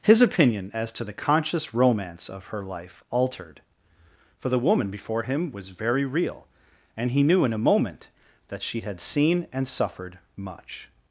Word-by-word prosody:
His 220 +2 +8
opinion 120 - +4
as 115 0 -3
to 115 - -4
the 105 -2 -9
conscious 155 - 0
romance 105 -9 +2
of 95 0 -12
her 105 -2 -7
life 90 -2 -11
altered, 125 +1 -2 0.8
for 130 - -3
the 125 - +2
woman 120 -3 +2
before 110 +3 -4
him 140 +7 -2
was 100 -4 -10
very 120 +8 0
real, 145 +6 -3 0.5
and 120 +2 -1
he 140 +3 +3
knew 170 +4 +5
in 115 - 0
a 110 - -3
moment - - +1 0.4
that - - -9
she 115 - -2
had 100 -5 -8
seen 165 - +2
and 135 0 -2
suffered 90 -7 -4 0.2
much. 95 -1 -11
120 Hz, 175 wpm, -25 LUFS, 100-140 Hz, 0.8 s, His